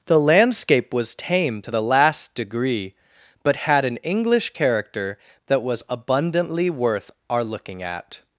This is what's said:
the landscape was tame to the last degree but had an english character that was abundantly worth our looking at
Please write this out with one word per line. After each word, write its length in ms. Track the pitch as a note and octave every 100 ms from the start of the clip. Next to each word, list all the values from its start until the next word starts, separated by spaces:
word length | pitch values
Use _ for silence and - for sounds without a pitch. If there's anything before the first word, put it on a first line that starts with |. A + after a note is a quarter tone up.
the 140 | - D#3+
landscape 720 | D3 F3 A#3+ A#3+ - C3+ -
was 220 | B2 A#2
tame 460 | - - F3+ D#3 G#2+
to 120 | -
the 120 | A2+
last 540 | A2 C3 D3+ D3 - -
degree 580 | G#2 A2+ C3 A2+ F#2+ _ _ _ _ _
but 140 | D3 C#3
had 280 | - C#3+
an 140 | C3+ A#2+
english 560 | D#3+ G#3 A#3 A#3 -
character 680 | - C#3 A2 - G#2+ G2 G2+ _ _ _
that 160 | C3+
was 200 | B2 A#2+ -
abundantly 800 | B2 - C3 E3+ E3 E3+ E3 F3+
worth 420 | D3 A#2+ G#2 - _ _
our 160 | A#2+
looking 360 | A#2 G#2+ - F#2
at 400 | F2+ F2 - - _